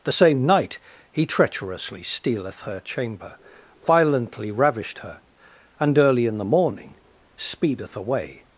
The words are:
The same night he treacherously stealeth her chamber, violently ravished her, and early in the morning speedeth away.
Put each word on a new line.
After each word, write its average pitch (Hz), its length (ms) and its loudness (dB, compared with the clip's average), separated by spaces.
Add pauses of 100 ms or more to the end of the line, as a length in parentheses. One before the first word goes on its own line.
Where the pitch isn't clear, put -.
The 139 100 -2
same 143 360 4
night 175 320 2 (320)
he 156 160 -2
treacherously 95 760 -2
stealeth 98 600 -6
her 95 160 -8
chamber, 113 600 -10 (460)
violently 135 640 2
ravished 117 480 0
her, 80 220 -16 (580)
and 147 200 4
early 131 280 4
in 107 100 -2
the 104 80 -4
morning 131 520 0 (400)
speedeth 113 600 -6
away. 101 480 -6 (120)